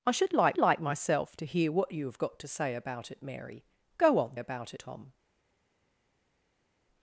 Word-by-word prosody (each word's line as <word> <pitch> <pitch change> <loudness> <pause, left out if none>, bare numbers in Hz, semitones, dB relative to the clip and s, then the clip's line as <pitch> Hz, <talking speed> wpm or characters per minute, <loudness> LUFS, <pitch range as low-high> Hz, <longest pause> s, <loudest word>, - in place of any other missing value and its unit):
"I 245 - +3
should 365 +9 +1
like 335 +3 +5
like 175 - +5
myself 145 0 -1
to 160 - -8
hear 165 0 +1
what 190 +5 0
you 150 -4 -5
have 125 - -10
got - - -4
to 145 - -12
say 140 -3 -3
about 120 0 -8
it, - - -18
Mary! - - -12 0.3
Go 320 -4 +6
on," 120 +1 -2
about 120 0 -9
Tom. 135 - -15
150 Hz, 170 wpm, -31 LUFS, 130-185 Hz, 0.3 s, Go